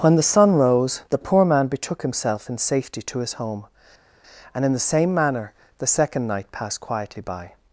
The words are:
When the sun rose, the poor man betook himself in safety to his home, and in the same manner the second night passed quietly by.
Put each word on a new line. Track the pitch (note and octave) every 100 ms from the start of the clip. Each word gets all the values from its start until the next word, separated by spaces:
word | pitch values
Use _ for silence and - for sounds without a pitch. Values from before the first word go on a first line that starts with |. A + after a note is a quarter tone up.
When | D#3+
the | E3
sun | D3+ G#3 G#3
rose, | E3+ B2+ B2 C3 - -
the | C#3
poor | - F#3+
man | F3+ C#3+ C3+
betook | C3+ - F3
himself | C3 - A#2+ G#2+ -
in | A#2+
safety | - C#3 - -
to | - B2+
his | A#2+
home, | - A2+ G#2 G2+ _ _ _ _ _ - - -
and | B2+
in | C3+
the | B2+ -
same | D#3 F3
manner | F3+ D3+ B2 G#2 _ _ _
the | C3
second | - D3+ C3+ A#2
night | G2 G2
passed | - G#2 -
quietly | - A2+ G#2 -
by. | - F2+ F2 _ _